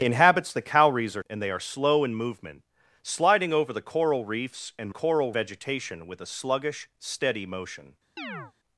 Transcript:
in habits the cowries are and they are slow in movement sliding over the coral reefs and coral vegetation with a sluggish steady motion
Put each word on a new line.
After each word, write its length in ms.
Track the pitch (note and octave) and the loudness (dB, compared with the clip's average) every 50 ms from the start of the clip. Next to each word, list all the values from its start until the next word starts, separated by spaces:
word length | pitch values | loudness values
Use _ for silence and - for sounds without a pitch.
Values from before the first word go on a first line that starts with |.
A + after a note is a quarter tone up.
in 120 | B2+ A#2+ A#2+ | 2 2 6
habits 380 | A#2+ E3 F3+ F3 F3+ E3 - | 8 8 8 8 6 0 -2
the 120 | - B2+ - | -6 -6 -6
cowries 520 | - - D3+ D3+ D3 C3 A#2+ A2+ G#2 F#2+ | 4 6 8 8 8 6 2 -2 -2 -4
are 60 | G#2 F#2+ - | -6 -8 -6
and 100 | G#2+ G#2+ | -6 -4
they 120 | G#2 G2 | -4 -2
are 80 | F#2 F#2 | -4 -4
slow 440 | - - - C3+ C#3 C#3+ D3 D3+ C#3+ | -6 -10 -6 0 2 4 4 4 2
in 80 | B2 | 0
movement 520 | A2+ A2 A#2 A#2+ A2+ - - D#2+ C#2+ C#2 _ _ _ _ _ _ _ _ _ | -2 -4 -4 -6 -6 -8 -14 -18 -18 -18 _ _ _ _ _ _ _ _ _
sliding 480 | - - - E3 F#3 G#3 G3+ F#3 E3+ | -10 -2 2 4 6 6 4 4 2
over 200 | D#3 D3+ D3+ B2+ | 2 0 0 0
the 80 | A2+ G#2+ | -4 -8
coral 460 | - - - D#3+ E3 D#3 D3 B2+ A2 | -8 -4 -2 0 2 2 2 0 -2
reefs 460 | G2+ A2 A2+ B2+ C3 - - - - _ - | -4 -4 -4 -4 -8 -10 -14 -16 -14 _ -10
and 100 | A2 G2+ | -10 -10
coral 460 | G2 - - E3 D#3+ D#3 C#3 B2 | -6 -2 0 2 2 2 0 0
vegetation 760 | A2 A#2 G#2+ - G2+ _ - C3+ C#3 B2+ - - G#2 E2 E2+ | 0 -2 -2 -2 -8 _ -6 -6 -6 -6 -6 -10 -12 -12 -12
with 140 | F2 F2+ - | -14 -12 -12
a 60 | F2+ | -12
sluggish 640 | - - - - B2+ C3 C3+ C#3 D3 C#3+ - - _ _ _ | -12 -12 -8 -2 -2 -2 0 -2 -6 -8 -8 -16 _ _ _
steady 480 | - - - - C#3 C3 A2+ G#2+ G2 | -12 -12 -6 -2 -2 -2 -2 -4 -6
motion 480 | F#2 F#2+ F#2 F2+ - - - C#2+ C2+ C#2 _ _ _ _ - C#4+ B3 G3 E3 C3 A2+ _ _ _ _ _ | -8 -8 -8 -8 -10 -12 -16 -18 -20 _ _ _ _ _ -12 -10 -10 -10 -12 -14 -16 _ _ _ _ _